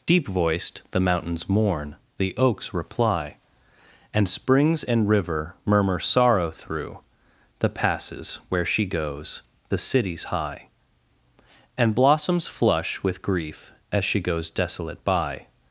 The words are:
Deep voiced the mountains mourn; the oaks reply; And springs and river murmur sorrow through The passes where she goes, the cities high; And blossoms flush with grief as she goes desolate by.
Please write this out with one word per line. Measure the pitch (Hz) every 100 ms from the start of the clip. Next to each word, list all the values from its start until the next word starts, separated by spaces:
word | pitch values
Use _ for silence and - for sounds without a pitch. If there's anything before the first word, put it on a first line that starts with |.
Deep | - 175 139
voiced | 92 82 80 - - -
the | 92
mountains | 92 90 85 82 -
mourn; | 101 107 80 73 73 _ -
the | 95
oaks | - 131 101 -
reply; | 90 80 - 117 87 73 - _ _ _ _ - _ _
And | 107 101
springs | - - 135 151 165
and | - 117 104
river | 104 87 78 80 -
murmur | - 104 98 87
sorrow | - 127 123 104 82
through | - - 80 67 - _ _ _ _ _ _
The | 107
passes | - 101 82 - - 80 - _
where | 90
she | 85 -
goes, | 95 85 76 71 78 - _ _ _
the | 92
cities | - 131 101 85
high; | - 87 76 71 - _ _ _ _ _ _ _ _ - _ -
And | 113
blossoms | 110 131 151 - 175 -
flush | - 117 82 82 -
with | 95 90
grief | - 92 78 - - _ _
as | 104
she | - 107
goes | 90 82 82
desolate | - 87 - 82 78
by. | - 90 76 69 - _ _